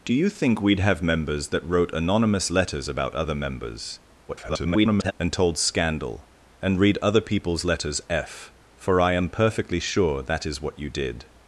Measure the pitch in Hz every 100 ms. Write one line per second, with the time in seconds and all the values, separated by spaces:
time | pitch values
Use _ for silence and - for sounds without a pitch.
0 | - 123 196 - 139 110 101 98 101 82
1 | 85 82 76 76 71 85 82 87 85 82
2 | 85 107 110 101 - 90 90 73 67 67
3 | 65 - 78 73 69 64 58 55 - -
4 | _ _ - - - - 82 101 107 101
5 | 98 - 87 - 87 82 - 98 82 78
6 | 62 55 - _ - - 95 92 101 98
7 | 101 107 - 101 87 85 87 82 78 71
8 | - 82 65 - - - - _ - 92
9 | 90 90 90 - 110 - - 87 - -
10 | 85 69 65 80 80 71 73 - 73 71
11 | 65 60 - -